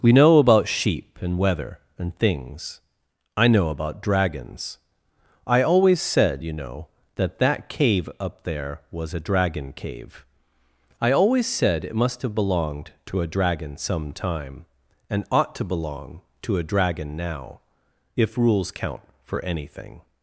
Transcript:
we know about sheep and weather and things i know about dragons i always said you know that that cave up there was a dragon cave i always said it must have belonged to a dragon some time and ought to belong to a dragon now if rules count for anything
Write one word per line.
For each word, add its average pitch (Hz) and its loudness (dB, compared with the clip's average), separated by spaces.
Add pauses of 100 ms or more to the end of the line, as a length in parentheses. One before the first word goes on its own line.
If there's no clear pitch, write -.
we 120 6
know 151 10
about 113 6
sheep - -4
and 90 -2
weather 87 -2 (200)
and 87 -6
things 78 -2 (560)
i 113 6
know 101 6
about 76 -4
dragons 87 -2 (680)
i 123 4
always 180 4
said 80 2
you 80 -6
know 71 -10 (280)
that - -2
that 135 0
cave 104 0
up - -10
there 71 -6 (120)
was 82 -8
a 82 -4
dragon 80 -2
cave 58 -12 (760)
i 120 2
always 226 2
said 85 0
it 80 -6
must 123 -2
have 110 -4
belonged 85 -2 (140)
to 92 -2
a 85 -2
dragon 80 -2
some 76 -6
time 73 -8 (420)
and 101 -4
ought 143 0
to 117 -4
belong 78 -6 (220)
to 107 -2
a 87 -2
dragon 80 -2
now 78 -8 (560)
if 113 0
rules 110 2
count 71 -8 (240)
for - -6
anything 71 -8 (220)